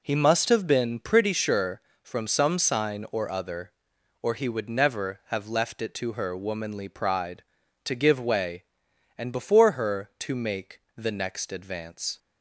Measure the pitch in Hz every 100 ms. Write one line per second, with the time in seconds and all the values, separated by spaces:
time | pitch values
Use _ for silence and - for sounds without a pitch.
0 | - 147 147 170 - 233 175 135 120 117
1 | - 226 208 180 - 110 92 95 _ _
2 | - 123 110 - 147 180 - 117 107 104
3 | 104 113 107 95 90 87 90 _ _ _
4 | _ _ 120 117 127 110 107 117 143 113
5 | 95 98 _ 110 104 113 113 - 110 -
6 | 120 107 95 92 101 107 107 104 98 -
7 | 101 92 87 90 _ _ _ _ - 123
8 | 151 131 120 107 90 87 _ _ _ _
9 | _ - 120 123 - 214 226 139 107 101
10 | 101 _ - 127 113 98 92 - _ -
11 | 110 101 95 - - 95 95 90 82 -
12 | - - _ _